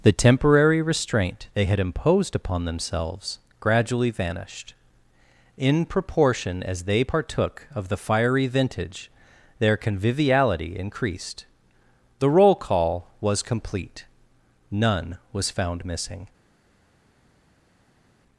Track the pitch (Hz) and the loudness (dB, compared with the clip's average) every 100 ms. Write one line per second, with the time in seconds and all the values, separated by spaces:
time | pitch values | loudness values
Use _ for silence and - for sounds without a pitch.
0 | 113 - 123 131 147 147 156 160 160 156 | 4 6 4 6 6 6 6 2 0 -4
1 | - 113 90 - - - 95 98 92 - | -2 0 0 -4 -8 -2 0 0 0 0
2 | 151 190 190 - - 90 85 82 - 82 | 2 2 0 -4 -4 -2 -2 -6 -6 -4
3 | 82 92 - - _ _ 107 113 110 120 | -6 -8 -12 -14 _ _ 0 2 0 0
4 | 123 110 87 90 98 - - - _ _ | -2 -2 -6 -6 -12 -16 -20 -20 _ _
5 | _ _ _ _ _ - 135 156 165 196 | _ _ _ _ _ -2 0 2 0 -4
6 | - - 139 117 98 90 90 90 90 104 | -2 2 2 2 -4 -6 -6 -6 -2 0
7 | 131 160 - - 90 - - - 95 104 | 0 -2 -4 -2 -2 -4 -10 -10 -6 -6
8 | - 110 120 131 135 131 131 - 90 - | -2 0 2 0 0 0 -2 -4 -8 -10
9 | - _ - - _ _ 107 107 - 101 | -20 _ -20 -20 _ _ 2 2 -2 0
10 | 110 135 147 131 131 85 82 90 98 - | -2 0 2 4 2 0 -4 -8 -8 -4
11 | 117 85 - - - _ _ _ _ _ | -4 -4 -12 -16 -20 _ _ _ _ _
12 | _ _ 139 165 202 - - 92 82 87 | _ _ 4 6 6 4 0 0 2 -2
13 | - _ 104 101 - 113 - 101 - - | -10 _ -2 -2 -2 -6 -4 -6 -8 -16
14 | - _ _ _ _ _ _ 101 113 92 | -20 _ _ _ _ _ _ 0 0 0
15 | 82 90 _ 98 - - 87 87 87 82 | -4 -12 _ -6 -6 -4 -4 -4 -6 -8
16 | - 92 95 _ _ _ _ _ _ _ | -8 -12 -16 _ _ _ _ _ _ _
17 | _ _ _ _ _ _ _ _ _ _ | _ _ _ _ _ _ _ _ _ _
18 | _ _ _ | _ _ _